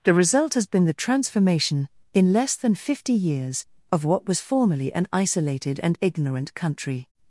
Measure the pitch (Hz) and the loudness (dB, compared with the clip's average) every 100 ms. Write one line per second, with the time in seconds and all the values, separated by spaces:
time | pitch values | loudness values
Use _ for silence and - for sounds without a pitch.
0 | - 175 175 269 311 254 196 190 170 151 | 4 4 4 2 2 0 0 2 2 0
1 | - 269 247 220 190 165 - 143 139 - | -2 -2 0 2 2 2 0 -2 -4 -10
2 | _ 196 185 208 269 - 247 190 - 277 | _ 2 4 2 0 -2 0 -2 -2 -4
3 | - 233 175 139 131 131 - - _ 175 | -2 0 0 -2 -4 -8 -10 -20 _ -2
4 | 147 190 - 180 - 269 226 143 135 - | 0 -2 0 -4 -2 0 2 0 -2 -4
5 | 185 185 190 185 147 135 143 143 170 170 | -2 -2 -2 -2 -2 -4 -6 -2 -2 0
6 | 190 160 143 131 139 - 170 143 143 127 | -2 -2 -4 -4 -8 -6 -6 -4 -6 -8
7 | 131 _ _ | -10 _ _